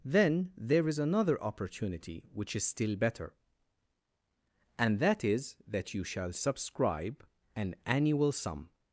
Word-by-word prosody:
Then, 180 Hz, +3 st, +4 dB
there 155 Hz, +8 st, +3 dB
is 155 Hz, -1 st, 0 dB
another 155 Hz, +2 st, +2 dB
opportunity 95 Hz, -5 st, -6 dB
which 105 Hz, +2 st, -5 dB
is 105 Hz, -, +1 dB
still 110 Hz, -2 st, 0 dB
better, 115 Hz, +3 st, -2 dB, 1.4 s
and 110 Hz, -3 st, +3 dB
that 210 Hz, -, +4 dB
is 110 Hz, +6 st, 0 dB
that 100 Hz, -2 st, -4 dB
you 95 Hz, -4 st, -4 dB
shall 90 Hz, 0 st, -4 dB
subscribe 105 Hz, -, -2 dB, 0.3 s
an 95 Hz, -5 st, -4 dB
annual 145 Hz, +3 st, +4 dB
sum. 80 Hz, -, -6 dB
115 Hz, 130 wpm, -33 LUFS, 95-150 Hz, 1.4 s, Then